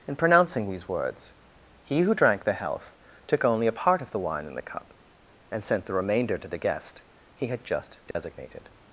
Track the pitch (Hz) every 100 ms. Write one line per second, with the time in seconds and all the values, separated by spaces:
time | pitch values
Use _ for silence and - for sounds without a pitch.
0 | - 139 165 175 175 123 101 92 87 87
1 | 64 - - - - - - - - 139
2 | 180 220 135 101 - 95 87 - - -
3 | - - - 147 123 113 113 113 180 185
4 | 131 104 85 78 76 64 - - - -
5 | - _ - - - 110 - 107 - 95
6 | 98 110 120 90 82 82 101 76 - -
7 | - - - - 120 123 - 78 - -
8 | - 87 85 - 65 - - - -